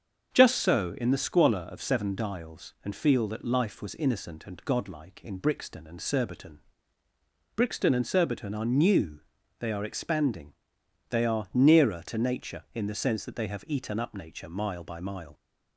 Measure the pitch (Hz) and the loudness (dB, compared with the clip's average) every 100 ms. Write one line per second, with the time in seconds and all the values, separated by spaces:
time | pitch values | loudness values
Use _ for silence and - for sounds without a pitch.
0 | _ _ _ - 254 - - 123 90 - | _ _ _ 6 6 6 2 2 2 -2
1 | 123 135 - 180 147 98 85 87 - 123 | 0 0 2 4 4 4 -4 -10 -2 -2
2 | 101 98 107 92 80 80 - _ 104 - | 0 -2 -4 -6 -10 -14 -18 _ -8 -2
3 | 151 131 107 110 - 127 110 - 101 - | 2 2 0 -4 -2 0 -2 -6 -10 -2
4 | 143 113 - 80 - 90 - 123 104 78 | 0 0 -6 -12 -12 -10 -2 -2 -2 -12
5 | 85 - - 95 147 - - 87 80 87 | -14 -16 -10 -2 -2 -2 -8 -14 -14 -10
6 | - 139 113 90 92 76 _ _ _ _ | -4 -2 -2 -8 -14 -18 _ _ _ _
7 | _ _ _ _ _ - 240 - 175 123 | _ _ _ _ _ -2 -2 2 2 2
8 | 123 185 160 120 104 107 113 131 180 185 | 2 2 2 0 -4 -2 0 4 6 4
9 | 87 76 _ _ _ _ 117 104 104 - | 2 -6 _ _ _ _ -4 -2 -4 -6
10 | - 156 147 90 73 _ _ _ _ _ | -2 0 0 -2 -12 _ _ _ _ _
11 | _ 117 117 113 101 123 143 165 127 87 | _ 0 2 0 0 4 8 8 6 0
12 | - 110 123 127 - 82 - 117 104 107 | -6 -2 -2 -2 -8 -12 -8 -4 -4 -2
13 | 135 110 - 117 107 101 - 143 - 107 | -2 -2 -4 -6 -6 -6 -4 -6 -4 -6
14 | 120 104 80 - 87 92 104 87 85 85 | -6 -8 -12 -14 -8 -4 -4 -4 -8 -8
15 | 95 98 78 71 _ _ _ | -6 -8 -10 -18 _ _ _